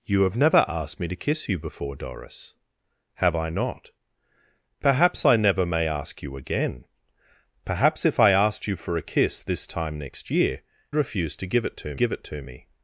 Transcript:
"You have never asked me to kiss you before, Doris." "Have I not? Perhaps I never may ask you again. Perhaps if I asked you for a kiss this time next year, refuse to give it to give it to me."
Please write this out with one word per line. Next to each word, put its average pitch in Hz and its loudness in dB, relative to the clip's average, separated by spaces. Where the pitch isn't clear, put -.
"You 98 4
have 95 2
never 151 4
asked 78 -4
me 87 -2
to 87 -2
kiss - -4
you 92 0
before, 76 -6
Doris." 62 -10
"Have 87 2
I 80 -2
not? 95 -4
Perhaps 139 2
I 135 8
never 95 4
may 82 0
ask 73 -4
you 67 -6
again. 69 -4
Perhaps 92 0
if 151 4
I 110 8
asked 101 2
you 98 0
for 87 -4
a 80 0
kiss - 0
this 90 -2
time 78 -4
next - -10
year, 120 0
refuse 98 -2
to 95 -6
give 113 0
it - -6
to 73 -8
give 113 0
it - -8
to 73 -8
me." 65 -14